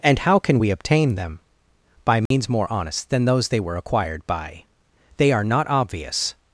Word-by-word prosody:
"And 145 -3 +6
how 190 +3 +4
can 150 -8 +2
we 110 -2 +2
obtain 145 +4 +2
them?" 85 -3 -9 0.6
"By 115 -1 +4
means 130 0 0
more 110 -6 -1
honest - - -4
than 125 -2 +1
those 125 -2 +2
they 115 - +1
were 85 -3 -6
acquired 80 -1 -3
by." 80 +1 -7 0.5
"They 145 -2 +5
are 105 -7 +2
not 125 +8 +1
obvious." 135 -3 -2
115 Hz, 185 wpm, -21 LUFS, 90-135 Hz, 0.6 s, And